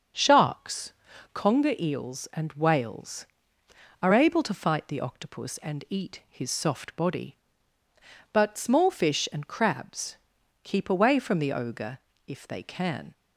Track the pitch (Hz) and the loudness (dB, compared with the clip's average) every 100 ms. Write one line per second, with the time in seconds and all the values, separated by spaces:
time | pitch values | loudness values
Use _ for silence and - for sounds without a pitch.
0 | _ - - 277 160 - - - - _ | _ -2 6 6 6 -2 -12 -12 -12 _
1 | _ - - - 208 254 294 254 156 135 | _ -20 -14 0 2 4 2 0 -2 -4
2 | 123 131 - - 156 143 160 156 113 - | -6 -10 -10 -6 -8 2 4 4 0 -10
3 | - - - _ _ _ _ - - _ | -12 -14 -16 _ _ _ _ -20 -20 _
4 | 185 214 320 330 - 190 175 151 - 139 | 4 6 6 2 -2 -2 0 -2 -2 -6
5 | 127 _ - - 117 - - 147 - 196 | -6 _ -14 -10 -10 -10 -8 -8 -6 -8
6 | 180 - _ - 131 - 165 131 - - | -8 -14 _ -10 -6 -2 -2 -2 -10 -4
7 | 175 143 127 _ _ _ _ _ _ _ | -2 -2 -10 _ _ _ _ _ _ _
8 | - - _ 214 208 - - 277 370 - | -20 -20 _ 2 2 0 2 4 4 4
9 | 160 135 - 151 - - 220 127 - - | 0 2 -4 -6 -10 0 0 0 -10 -10
10 | - - _ _ _ _ - 196 - 185 | -12 -12 _ _ _ _ -4 -4 -2 2
11 | 226 277 - 175 143 127 120 - 107 131 | 4 2 0 -2 -2 -4 -6 -6 -10 -10
12 | _ _ - 139 - 98 - - 180 127 | _ _ -14 -14 -10 -12 -10 -6 -4 -4
13 | 73 _ _ | -10 _ _